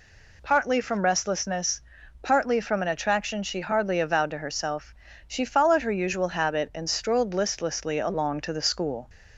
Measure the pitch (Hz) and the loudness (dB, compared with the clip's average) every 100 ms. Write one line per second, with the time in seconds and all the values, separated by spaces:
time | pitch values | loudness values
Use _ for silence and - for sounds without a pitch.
0 | _ - - - - 285 233 254 - 220 | _ -20 -20 -20 2 2 4 0 0 2
1 | 185 185 - 185 196 180 175 - - - | 2 2 0 -2 -2 -2 -2 -4 -10 -20
2 | - - - 269 247 233 208 202 180 160 | -20 -12 2 4 4 0 0 -2 0 -2
3 | 208 208 - 214 196 185 175 220 202 175 | 0 0 0 -6 -4 -6 0 0 2 0
4 | 160 160 151 151 147 - 156 151 - - | 2 2 2 -2 -6 -4 -4 -4 -8 -20
5 | - - - - 254 277 302 330 233 196 | -20 -20 -10 -4 0 4 6 4 2 0
6 | 180 190 180 170 156 151 147 160 165 - | 0 0 -2 0 0 2 -2 -4 -4 -2
7 | - 240 226 180 202 - 170 - 160 151 | 0 2 2 0 -2 -2 -4 -4 -2 -2
8 | 139 156 151 147 - 156 - - 160 120 | -2 0 -2 -2 -4 -2 -2 -2 -4 -4
9 | 127 - - | -10 -20 -20